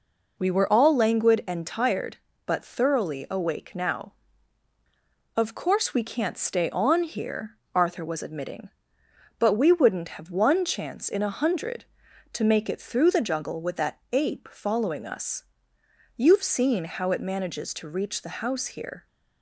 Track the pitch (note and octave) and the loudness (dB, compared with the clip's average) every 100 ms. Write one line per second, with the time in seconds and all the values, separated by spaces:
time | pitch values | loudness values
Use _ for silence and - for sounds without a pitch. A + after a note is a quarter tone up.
0 | _ _ _ _ F#3 F3+ G3 A3 D4+ C#4 | _ _ _ _ 0 2 4 6 6 6
1 | A3 A3+ A3+ A3+ A3 E3+ E3 - B3 F#3 | 4 4 4 4 2 -6 -6 -2 0 0
2 | - - _ _ - E3 - - C4 C4+ | -4 -12 _ _ -4 -4 -4 0 2 2
3 | F3+ C#3 - F#3+ E3+ D3+ - F#3 F3+ A#2 | 0 -4 -6 -2 -2 -4 -8 -4 -4 -4
4 | G3+ _ _ _ _ _ _ _ _ _ | -8 _ _ _ _ _ _ _ _ _
5 | _ _ _ - A3 - F4 G#4 - B3 | _ _ _ -2 -2 -2 0 0 0 -2
6 | A3+ - F#3+ - - F#3 E3 E3 A3+ E4+ | -4 -4 -4 -4 -4 -2 -2 0 2 0
7 | E4 G#3 - C#2 G#3+ _ _ F#3 F3 F3+ | 0 -6 -6 -6 -10 _ _ 0 0 -2
8 | D#3+ D#3+ D3 D#3 C3+ - - _ _ _ | -8 -8 -8 -8 -10 -10 -16 _ _ _
9 | _ _ _ _ A#3 G#3 D4+ F4 B3+ F#3 | _ _ _ _ 2 6 6 8 6 4
10 | E3+ - D#3+ F3+ A3+ F4+ F4 - D3 C3+ | -6 -10 -6 0 2 2 0 -4 -8 -8
11 | - G3+ G#3 G3 D#4+ F4+ - - - _ | -6 -2 -2 0 0 0 -4 -8 -14 _
12 | _ - _ - G#3+ G#3+ G#3+ - - A#3+ | _ -20 _ 0 4 4 0 -6 -4 2
13 | E4 F4 G#3+ D#3+ D#3+ D#3+ E3+ F3+ D3+ - | 4 4 0 -2 -2 -4 -4 -2 -4 -4
14 | _ C4 D#4 - - - G3+ A3+ G#3 C#3+ | _ 0 0 -4 -12 -6 -2 -2 -2 -4
15 | G#2+ - - - _ _ _ _ _ _ | -8 -10 -8 -10 _ _ _ _ _ _
16 | _ - C4+ G#4 - - C4 G#3+ E3 - | _ 2 4 6 4 0 0 0 -4 -4
17 | F#3 F#3 F3+ F#3+ F#3 D3+ - - D#3 E3+ | -2 -2 -2 -4 -4 -6 -8 -10 -6 -4
18 | G3+ - E3 - A#3 C4 - - - - | -4 -6 -10 -8 -6 -4 -6 -8 -10 -12
19 | _ _ _ _ | _ _ _ _